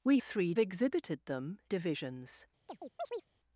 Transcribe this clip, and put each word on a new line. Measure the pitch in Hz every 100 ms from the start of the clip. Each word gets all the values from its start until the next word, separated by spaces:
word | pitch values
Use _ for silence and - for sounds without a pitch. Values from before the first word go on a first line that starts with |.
We | 262 277
three | - 214 175 175
exhibited | 214 185 262 349 - 156 -
them | 135 139 202 _
divisions. | 185 170 147 135 127 127 - - _ - - 269 - 640 466 _ _ _